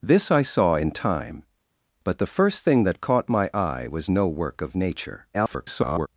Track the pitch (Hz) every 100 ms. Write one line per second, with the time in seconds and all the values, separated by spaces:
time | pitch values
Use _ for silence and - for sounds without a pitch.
0 | 107 185 - 151 135 - 92 78 78 -
1 | 107 82 60 - _ _ _ _ _ _
2 | - 90 101 - 196 - - 131 95 87
3 | - 127 - 110 98 104 87 64 60 78
4 | 78 95 95 76 78 - 76 92 92 82
5 | - - _ 101 110 69 - - 117 82
6 | 76